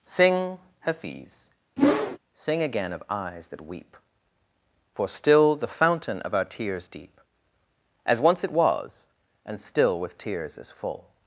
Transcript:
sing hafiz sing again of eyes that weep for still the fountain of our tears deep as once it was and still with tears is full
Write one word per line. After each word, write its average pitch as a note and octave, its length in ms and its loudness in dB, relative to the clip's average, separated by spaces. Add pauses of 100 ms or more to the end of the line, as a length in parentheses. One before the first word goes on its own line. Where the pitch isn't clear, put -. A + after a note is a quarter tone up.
sing F#3 520 2 (220)
hafiz - 720 -10 (840)
sing D#3+ 260 -2
again G2+ 320 -4
of E2 160 -10
eyes F2+ 380 -6
that - 180 -14
weep E2+ 320 -14 (960)
for G2+ 140 -2
still D3+ 480 6
the D3 120 -6
fountain D#3+ 540 0
of F#2 120 -6
our F#2+ 120 0
tears F#2+ 420 -6
deep - 380 -18 (840)
as A#2 160 2
once E3+ 220 4
it F#3+ 80 -4
was C#3+ 560 0 (380)
and G#2 160 -10
still G#2 380 2
with F2 180 -8
tears E2+ 400 -8
is - 140 -16
full - 360 -8 (200)